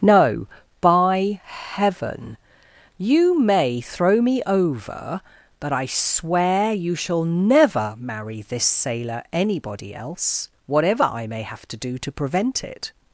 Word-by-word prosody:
No, 205 -2 +5 0.3
by 185 +3 +4
Heaven; 200 -2 -4 0.6
you 320 - +3
may 190 - +2
throw 180 - +2
me 250 +1 +2
over, 175 - -2 0.4
but 145 - -6
I 130 -1 -1
swear 180 +9 +1
you 175 -4 -3
shall 170 +1 -2
never 180 - +3
marry 110 -3 -9
this 115 +3 -2
sailor 120 -2 -1
anybody 155 - -3
else, 150 - -3 0.2
whatever 155 - +2
I 115 -1 -1
may 110 0 -7
have 110 - -12
to 115 - -10
do 125 +2 -7
to 130 +2 -8
prevent 185 - -2
it. - - -10
175 Hz, 130 wpm, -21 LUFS, 120-200 Hz, 0.6 s, No